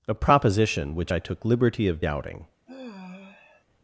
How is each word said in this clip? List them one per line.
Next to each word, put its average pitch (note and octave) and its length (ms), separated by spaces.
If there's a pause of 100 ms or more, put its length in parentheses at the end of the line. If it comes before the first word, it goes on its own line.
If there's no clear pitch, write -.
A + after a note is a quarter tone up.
"A A2 80
proposition G#2 800
which F2 180
I F2 80
took - 260
liberty A#2 420
of E2 140
doubting." D#2+ 480 (1400)